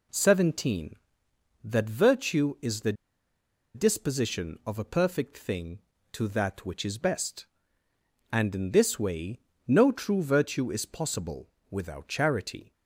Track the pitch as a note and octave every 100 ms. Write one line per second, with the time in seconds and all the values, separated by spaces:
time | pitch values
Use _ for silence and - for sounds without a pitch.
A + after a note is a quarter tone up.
0 | _ - G3 F#3+ F3 - C#3 F#2 D2+ -
1 | _ _ _ _ _ _ A2 A2+ A2 A2
2 | A3 C4+ - D3+ C#3+ - A#2+ G#2+ A2 G#2
3 | _ _ _ _ _ _ _ B2 A3 -
4 | D3 C3+ A2+ - E2 - - G#2+ G2+ F3
5 | F3+ F3+ C3 - - F#2 E2+ F2 _ _
6 | _ - A2 G#2+ G2 - F#2 E2+ G2+ A2
7 | F#3 - - - - _ _ _ _ _
8 | _ _ _ A2+ G#2+ G2 F#2 F3+ A#3 -
9 | G2+ E2 F2 A#2+ _ _ - D3 C4+ -
10 | - G3+ D3 C#3 D3 - B2 G2+ - -
11 | D#3+ - D#2+ C2+ - _ _ G2 E2 C#2+
12 | - - D3+ A#2+ - - - _